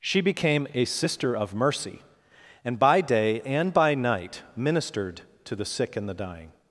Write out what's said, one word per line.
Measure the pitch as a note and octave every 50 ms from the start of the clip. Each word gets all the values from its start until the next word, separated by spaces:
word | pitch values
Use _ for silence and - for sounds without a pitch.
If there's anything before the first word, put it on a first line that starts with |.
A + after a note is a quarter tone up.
She | - - - G3
became | F3 G3+ F#3+ - - D#3 D3 D3 C#3+ C3+ -
a | B2 B2
Sister | - - - - E3 - - - B2+ A#2+
of | G#2+ G#2 F#2+ G2
Mercy | G#2+ B2 C#3+ C#3 - - G2 - - - - _ _ _ _ _ - - - - _ _
and | A#2+ A#2+ G#2+
by | C3 C#3 D#3 G3
day | F3+ C3 B2 A2 G#2+ A2 A2 A2+
and | - C3+ C3+ D3 E3+ F#3
by | F3+ F3 D#3+ D3+ D3
night | C3+ B2 B2 A2+ F#2 F2 F#2 - - - - -
ministered | A2 B2 D3 E3 E3 - - - G#2+ G2 F#2 E2+ - - - _ _ _
to | - A#2+
the | G2 G#2
sick | - - - B2+ - -
and | A2 G2+ G2+
the | F#2
dying. | F2+ G2+ F#2 F2 E2 D#2+ D#2+ _ _ _ _